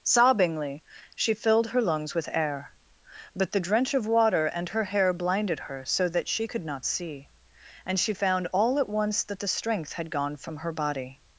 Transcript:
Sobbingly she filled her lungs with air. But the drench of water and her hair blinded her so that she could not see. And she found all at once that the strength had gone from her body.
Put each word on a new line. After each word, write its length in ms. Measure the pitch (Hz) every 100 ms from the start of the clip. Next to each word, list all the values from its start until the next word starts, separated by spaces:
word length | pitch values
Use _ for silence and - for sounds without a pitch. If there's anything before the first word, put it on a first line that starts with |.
Sobbingly 760 | - - 247 226 175 160 147 139 _ - -
she 200 | - -
filled 320 | 214 226 220 226
her 140 | 240
lungs 340 | 208 156 151
with 120 | 170 -
air. 440 | 165 151 143 143 - _ _ - - -
But 160 | 180 190
the 80 | 202
drench 340 | 170 214 262
of 140 | 269 214
water 400 | 226 220 180 156
and 200 | 170 175
her 180 | 220
hair 280 | 202 202 185
blinded 460 | 180 175 196 208 156
her 260 | - 135
so 240 | 131 - 180
that 180 | 170 -
she 200 | -
could 200 | 220 233
not 200 | 156 139
see. 440 | - - 175 139 139 _ _ - - -
And 140 | - 185
she 140 | -
found 360 | 202 196 185 180
all 300 | 190 233 277
at 80 | 247
once 340 | 208 208 208
that 160 | - 202
the 80 | 202
strength 460 | - 220 208 151
had 180 | - 165
gone 240 | 147 143
from 220 | 147 - 147
her 160 | 165
body. 480 | 165 147 139 131 135 _